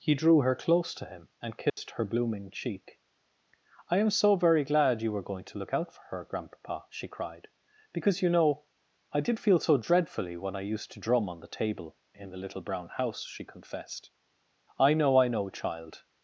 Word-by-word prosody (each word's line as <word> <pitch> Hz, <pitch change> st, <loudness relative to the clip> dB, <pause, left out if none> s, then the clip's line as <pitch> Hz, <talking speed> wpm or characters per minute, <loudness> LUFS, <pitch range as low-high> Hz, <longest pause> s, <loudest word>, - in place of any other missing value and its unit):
He 150 Hz, -2 st, +4 dB
drew 160 Hz, +2 st, +6 dB
her 130 Hz, 0 st, +2 dB
close 170 Hz, +5 st, +1 dB
to -, -, -9 dB
him, -, -, -15 dB, 0.2 s
and -, -, -7 dB
kissed -, -, -3 dB
her 115 Hz, -, -2 dB
blooming 110 Hz, -2 st, -2 dB
cheek. 100 Hz, +1 st, -8 dB, 0.9 s
"I 180 Hz, -, +4 dB
am 215 Hz, +1 st, +4 dB
so 205 Hz, 0 st, +5 dB
very 165 Hz, -4 st, +4 dB
glad 140 Hz, -5 st, +3 dB
you 110 Hz, -, 0 dB
were 105 Hz, -1 st, -3 dB
going 95 Hz, 0 st, -7 dB
to 105 Hz, -, -10 dB
look 100 Hz, +7 st, -3 dB
out 165 Hz, +5 st, -2 dB
for -, -, -22 dB
her, -, -, -7 dB
Grandpapa," -, -, -8 dB
she -, -, -8 dB
cried, -, -, -9 dB, 0.4 s
"because 200 Hz, -4 st, +1 dB
you 180 Hz, -, +3 dB
know 155 Hz, -4 st, +3 dB, 0.5 s
I 145 Hz, -, +1 dB
did 225 Hz, +9 st, 0 dB
feel 195 Hz, -7 st, +5 dB
so 155 Hz, -, +4 dB
dreadfully 130 Hz, -, 0 dB
when 95 Hz, +1 st, -5 dB
I 95 Hz, -, -4 dB
used 105 Hz, +2 st, -5 dB
to -, -, -13 dB
drum 115 Hz, -3 st, +2 dB
on 85 Hz, -2 st, -9 dB
the -, -, -14 dB
table 105 Hz, -7 st, -5 dB, 0.2 s
in 100 Hz, -1 st, -14 dB
the 95 Hz, -, -11 dB
little 95 Hz, 0 st, -8 dB
brown 90 Hz, 0 st, -5 dB
house," 125 Hz, -4 st, -3 dB
she -, -, -10 dB
confessed. -, -, -11 dB, 0.7 s
"I 140 Hz, +3 st, +6 dB
know 140 Hz, -4 st, +5 dB
I 130 Hz, -1 st, +7 dB
know, 105 Hz, -5 st, -2 dB
child." 80 Hz, -3 st, -7 dB
125 Hz, 205 wpm, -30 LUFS, 100-160 Hz, 0.9 s, I